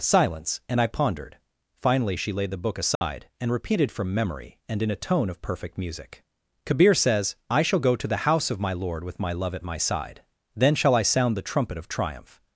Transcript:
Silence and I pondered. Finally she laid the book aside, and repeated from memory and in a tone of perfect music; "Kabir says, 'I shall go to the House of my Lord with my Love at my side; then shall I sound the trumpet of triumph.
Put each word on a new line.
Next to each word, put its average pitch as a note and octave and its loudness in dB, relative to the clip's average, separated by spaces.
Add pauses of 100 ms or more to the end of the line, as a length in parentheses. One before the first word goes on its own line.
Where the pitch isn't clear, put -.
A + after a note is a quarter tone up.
Silence F2+ 0
and B2 0
I A#2 2
pondered. G2+ -4 (400)
Finally B2 2
she G2 -4
laid G2 -2
the F#2 -4
book F#2 -4
aside, D2+ -4 (100)
and A#2+ -2
repeated C#3+ 0
from F#2+ -4
memory D2+ -4
and G#2+ -2
in A2 2
a G#2 0
tone C3+ 0
of - -8
perfect - -6
music; E2+ -8 (400)
"Kabir E3 6
says, G#2+ 0 (160)
'I B2+ 4
shall E3 2
go B2 4
to A2+ -6
the G#2 -2
House D#3 2
of G#2 -4
my F#2+ 0
Lord F2 -4
with F2 -8
my F2 -2
Love F2+ -2
at E2+ -8
my E2+ -6
side; D2+ -4 (320)
then B2+ 4
shall C#3 4
I A2+ 4
sound A#2+ 2
the F#2+ -6
trumpet A2+ -2
of D#2+ -10
triumph. D2 -6 (140)